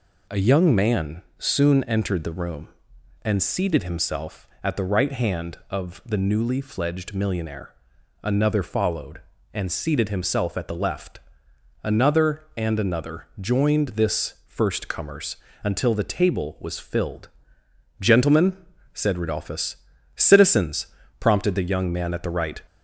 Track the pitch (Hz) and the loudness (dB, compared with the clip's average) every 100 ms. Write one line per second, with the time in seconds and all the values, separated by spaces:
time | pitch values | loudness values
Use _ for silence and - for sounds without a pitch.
0 | _ _ _ 104 101 147 180 104 107 117 | _ _ _ 0 4 6 6 4 4 2
1 | 76 82 _ _ - - 147 139 120 110 | -2 -8 _ _ -4 2 4 4 0 -2
2 | 104 92 82 82 87 78 76 _ _ - | 0 -2 -2 -4 -6 -6 -12 _ _ -20
3 | - - 110 104 - - 190 156 90 85 | -20 -8 -2 0 0 -2 0 0 0 -4
4 | - 73 78 - - _ 98 95 92 101 | -4 -4 -8 -12 -20 _ -6 -4 0 0
5 | 135 123 117 87 85 - - 98 90 - | 0 -2 -2 -2 -6 -10 -8 -6 -6 -12
6 | - 104 98 107 117 131 135 - 85 90 | -4 -2 0 0 0 -4 -6 -4 -4 -4
7 | - 95 101 90 80 71 - _ _ _ | -8 -4 -2 -2 -6 -10 -16 _ _ _
8 | _ _ 104 101 107 101 90 117 95 80 | _ _ -2 2 2 2 -2 -2 -2 -2
9 | 69 78 - _ _ 104 92 - - 143 | -10 -16 -20 _ _ -6 -4 -4 0 0
10 | 107 98 87 120 87 - - 85 95 73 | 0 -2 -2 -2 -2 -4 -6 -2 -2 -4
11 | - - - _ _ _ _ _ 110 107 | -12 -20 -20 _ _ _ _ _ -2 2
12 | 131 156 156 147 - - 110 107 98 85 | 4 4 2 -2 -10 -4 0 0 0 -2
13 | 80 82 - - 95 123 147 151 143 107 | -4 -12 -12 -10 0 2 4 2 0 2
14 | 107 - - - _ - 107 - - - | 0 0 -6 -10 _ 0 0 0 -8 -8
15 | 73 71 - - - _ 104 98 127 107 | -8 -10 -12 -14 -18 _ -4 0 2 2
16 | 101 - 180 110 76 - 80 - - 117 | -2 0 0 2 -4 -6 -10 -10 -4 -2
17 | 80 67 - _ _ _ _ _ _ _ | -2 -6 -18 _ _ _ _ _ _ _
18 | 101 117 143 151 185 185 - - - - | 4 6 6 4 4 0 -20 -20 -20 -4
19 | 104 87 82 78 - 78 - - _ _ | -2 -2 -2 -4 -6 -8 -8 -10 _ _
20 | _ - - 202 190 110 80 - - _ | _ -2 6 8 8 4 0 -6 -12 _
21 | - _ 120 104 104 95 90 92 92 87 | -20 _ 2 2 2 -2 -2 0 0 -2
22 | 87 85 85 87 82 - - _ | -2 -4 -4 -4 -4 -8 -18 _